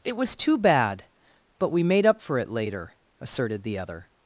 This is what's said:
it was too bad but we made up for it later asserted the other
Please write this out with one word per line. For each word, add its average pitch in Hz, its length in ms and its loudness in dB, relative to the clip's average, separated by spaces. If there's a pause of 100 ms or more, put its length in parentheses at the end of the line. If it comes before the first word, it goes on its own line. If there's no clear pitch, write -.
it 240 140 -6
was 254 180 -2
too 311 220 2
bad 131 480 2 (540)
but 180 100 0
we 170 140 2
made 190 220 2
up 220 160 4
for 139 180 -2
it 110 100 -4
later 104 440 -6 (260)
asserted 110 440 -6
the 104 140 -6
other 87 320 -10 (160)